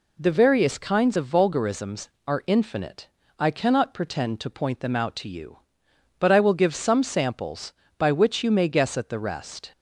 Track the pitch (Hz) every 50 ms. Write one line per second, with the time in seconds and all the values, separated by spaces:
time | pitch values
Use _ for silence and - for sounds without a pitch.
0 | _ _ _ - 151 180 160 175 233 269 277 247 175 139 - - - - 196 214
1 | 247 254 214 180 139 127 151 175 190 202 165 139 113 104 101 - 107 98 104 107
2 | - _ _ _ _ - 143 - _ - 196 233 214 - - 107 92 - - -
3 | - _ _ _ _ _ _ - 151 156 151 - - 233 254 277 254 - _ -
4 | 175 - - 151 123 113 113 107 - 120 _ - 147 135 127 _ - 127 123 120
5 | 117 107 _ - - 107 90 82 78 - - _ _ _ _ _ _ _ _ _
6 | _ _ _ _ 185 185 196 208 208 208 190 160 185 170 147 - - - 226 262
7 | 254 - - 180 135 127 117 - 98 78 78 - - - _ _ _ _ _ _
8 | 160 151 143 151 208 226 - - - 233 220 196 180 160 143 156 135 - - 127
9 | 113 _ 117 107 107 104 85 71 - - - - - - _ _